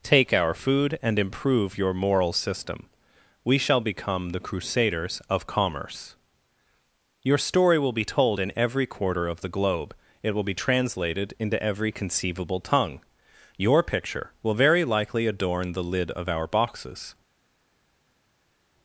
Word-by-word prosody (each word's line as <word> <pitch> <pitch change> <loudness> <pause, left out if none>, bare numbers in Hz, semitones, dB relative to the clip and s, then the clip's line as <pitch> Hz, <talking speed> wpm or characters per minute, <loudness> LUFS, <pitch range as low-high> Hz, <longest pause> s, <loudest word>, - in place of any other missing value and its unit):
'Take 135 -4 +6
our 80 -1 +4
food 140 - +1
and 110 -2 +1
improve 105 0 0
your 95 -1 +1
moral 95 -2 +1
system.' - - -3 0.6
We 130 +3 +4
shall 130 -2 +3
become 95 -4 -4
the 90 - -6
crusaders 90 -2 -1
of - - -2
commerce. - - -3 1.1
Your 140 +2 +3
story 180 -1 +4
will 135 -4 0
be 110 -1 0
told 115 -4 +2
in 95 +1 -2
every 120 +3 +1
quarter 90 -6 -2
of 85 0 -6
the 95 - -6
globe, 100 +2 -2 0.3
it 110 - -1
will 105 0 -1
be 100 0 -2
translated 100 -6 -1
into 110 -1 -1
every 110 +1 -1
conceivable 90 -2 -3
tongue. 90 - 0 0.5
Your - - +5
picture - - -5
will 110 -2 0
very 155 +8 +6
likely 115 0 0
adorn 90 -4 -2
the 90 0 -4
lid 90 0 -2
of 90 +1 -8
our 80 -2 -2
boxes. 110 +2 -3
100 Hz, 145 wpm, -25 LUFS, 90-120 Hz, 1.1 s, Take